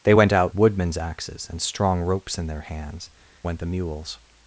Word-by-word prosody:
They 105 - +7
went 105 -1 +8
out 90 -2 +4
woodmen's 95 -5 +3
axes 80 +2 -7
and 85 -1 -9
strong 95 +1 +1
ropes 95 +2 -2
in 85 -2 -5
their 75 -1 -8
hands, 80 +1 -11 0.3
went 85 -1 -5
the 85 - -7
mules. 85 -3 -6
85 Hz, 190 wpm, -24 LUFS, 80-95 Hz, 0.3 s, went